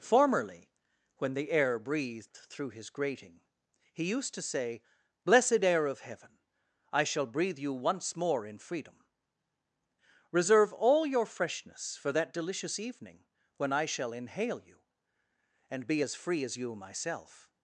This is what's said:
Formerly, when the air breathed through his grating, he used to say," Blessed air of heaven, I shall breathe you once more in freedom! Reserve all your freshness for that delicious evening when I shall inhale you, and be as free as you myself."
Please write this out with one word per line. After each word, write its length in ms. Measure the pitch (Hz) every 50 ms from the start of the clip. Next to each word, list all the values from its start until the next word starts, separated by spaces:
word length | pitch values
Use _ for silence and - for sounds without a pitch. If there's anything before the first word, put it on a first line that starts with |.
Formerly, 680 | - - 214 254 285 285 233 151 113 95 90 85 - _ _ _ _ _ _ _ _ _ _
when 180 | _ 143 131 135
the 160 | 139 147 147
air 260 | 165 156 139 127 120
breathed 580 | 113 107 127 151 156 139 123 117 110 101 _ -
through 360 | - - _ - - 143 127
his 180 | 101 113 107 -
grating, 520 | _ 139 143 143 131 - - 92 85 82 _ _ _ _ _ _ _ _ _ _ _
he 160 | - 165 180
used 240 | 220 277 254 - -
to 80 | 202
say," 400 | - - - 139 123 117 117 107 _ _ _ _ _ _ _ _ _
Blessed 380 | 170 208 254 240 - 240 220 190
air 220 | 185 175 165 151
of 140 | 143 131 -
heaven, 400 | - 127 110 - - - _ _ _ _ _ _ _ _ _ _ _ _
I 120 | - 143 151
shall 240 | - - 156 139
breathe 320 | 117 110 147 180 196 170 135
you 120 | 143 143
once 440 | 135 127 123 156 190 180 - - -
more 280 | 165 175 175 151 120 104
in 140 | 107 107
freedom! 480 | 110 - - 175 160 - - - _ _ _ _ _ _ _ _ _ _ _ _ _ _ _ _ _ _ _ _ _ _ _ _ _ _ _
Reserve 420 | - 175 175 185 220 214 214 196 -
all 320 | - 214 233 285 311 320
your 220 | 294 269 247 220
freshness 720 | - - - 180 156 - - - - 87 - - - - -
for 100 | - 143 135
that 200 | 156 165 - -
delicious 460 | 175 160 175 185 - - 160 - -
evening 460 | 208 247 233 _ 113 92 85 85 _ _ _ _ _ _ _
when 140 | _ 143 135
I 140 | 139 147 160
shall 260 | 151 - - 135 117
inhale 480 | 117 123 123 120 - 175 220 247 175 110
you, 200 | - - - _ _ _ _ _ _ _ _ _ _ _ _ _ _ _ _ _ _ _
and 160 | 131 131 127
be 160 | 113 156 151
as 160 | 139 120 -
free 280 | - - 175 180 156 131
as 120 | 120 107
you 180 | 123 123 120 113
myself." 760 | 104 95 95 104 - - 165 165 110 80 - - - - _ _ _